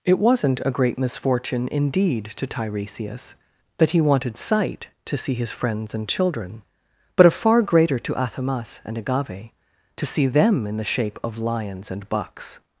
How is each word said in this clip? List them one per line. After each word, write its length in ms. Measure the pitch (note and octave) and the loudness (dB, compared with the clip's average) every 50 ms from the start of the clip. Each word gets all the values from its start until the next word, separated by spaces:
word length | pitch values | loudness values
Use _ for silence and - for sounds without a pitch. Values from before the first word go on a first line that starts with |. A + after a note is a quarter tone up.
| _ | _
It 140 | - F3+ | 2 2
wasn't 440 | F#3+ G3+ A#3 B3+ A#3+ - C#3 C3 - - | 4 4 2 2 4 2 0 0 0 -2
a 60 | C#3 | -4
great 260 | B2+ - B2+ B2 - | 0 2 0 0 2
misfortune 680 | - C3 B2 - - - C3+ B2+ B2 - - B2+ B2 B2 | 0 -2 -2 -4 -2 0 0 0 0 0 -4 -4 -4 -4
indeed 580 | B2+ - D3 D3 C#3+ C3+ F3+ G3+ F3+ C3 A2 G#2 G#2+ - | -2 -2 0 0 0 0 0 0 2 0 -2 -6 -8 -8
to 100 | - C#3 | -6 -6
Tiresias, 880 | C3 - B2 A2+ G#2+ G#2 G#2 G2+ G2+ - - A2 G#2 G#2+ B2 - - - _ _ _ _ _ _ _ _ | -6 -4 -6 -4 -4 -4 -4 -6 -6 -8 -8 -8 -8 -8 -10 -12 -14 -16 _ _ _ _ _ _ _ _
that 140 | - D#3+ - | 2 2 4
he 100 | - E3+ | 4 2
wanted 360 | D#3 D3+ C#3+ C3 - B2+ G#2+ | 4 4 4 2 2 -2 -6
sight 500 | - - - G#3+ G#3+ F3+ A#2+ - - - - _ _ _ | -4 -2 0 0 0 0 -2 -4 -10 -14 -20 _ _ _
to 100 | - - | -6 -4
see 200 | - - - B2+ | -4 -2 -4 -2
his 160 | A2+ A#2+ A2 | -2 -4 -6
friends 420 | - - - A#2+ A2 G#2+ A2 G#2 - | -4 -4 -2 -2 -2 -2 -6 -6 -6
and 160 | A2 A2 - | -6 -4 -4
children; 540 | - - F#3 F#3 D#3+ A#2 F#2+ F2+ G#2 A2+ _ _ _ _ _ _ _ _ _ _ _ | -2 0 0 0 0 -4 -8 -8 -12 -14 _ _ _ _ _ _ _ _ _ _ _
but 120 | - F3 | 8 8
a 40 | E3+ | 8
far 300 | - - - A3 A3+ A#3 | 8 4 2 4 4 4
greater 380 | G#3+ - - E3 E3 E3 C#3+ A#2+ | 2 4 4 4 4 4 2 -2
to 160 | - - - | -2 -4 -2
Athamas 680 | - C3 A2+ - - B2+ C3+ C3+ A#2+ A2+ - - - _ | -2 -2 -2 -2 -4 -4 -2 -2 -4 -6 -8 -12 -12 _
and 140 | - A2+ | -8 -8
Agave, 540 | A2+ G#2 - B2+ C3+ C#3 - F#2+ G2 A2+ A2+ _ _ _ _ _ _ _ _ _ | -6 -2 -2 -2 -2 -2 -4 -10 -12 -12 -16 _ _ _ _ _ _ _ _ _
to 80 | - D3+ | -4 -4
see 200 | - - D#3 C3+ | -2 2 2 2
them 400 | C3 A#2+ C#3+ F3 A#3 G#3 C3+ G#2+ | 4 4 4 6 6 4 2 0
in 120 | G#2 G#2+ | -2 -2
the 60 | G#2+ G#2+ | -2 -2
shape 360 | - - - - F2 - - - | -2 -2 -2 -2 -2 -4 -6 -8
of 140 | A2+ G#2+ | -6 -4
lions 540 | A2+ A2+ A#2 A#2 A#2 G#2+ G2+ F#2+ F#2 - - | -2 -2 -2 -2 -2 -4 -4 -6 -8 -8 -8
and 180 | F#2 G2+ G2 _ | -8 -8 -4 _
bucks. 520 | G#2+ G#2+ - - _ - - - - - _ _ _ _ | -2 -2 -2 -6 _ -12 -10 -10 -10 -14 _ _ _ _